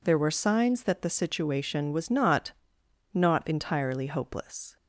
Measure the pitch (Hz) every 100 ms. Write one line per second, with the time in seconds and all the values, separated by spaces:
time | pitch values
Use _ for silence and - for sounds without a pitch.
0 | - 160 151 - 208 214 247 247 - -
1 | 170 - 170 - 151 139 139 151 147 151
2 | - 254 220 143 - - _ _ _ _
3 | _ 180 175 160 - 156 - 151 135 131
4 | 135 143 - - - - - _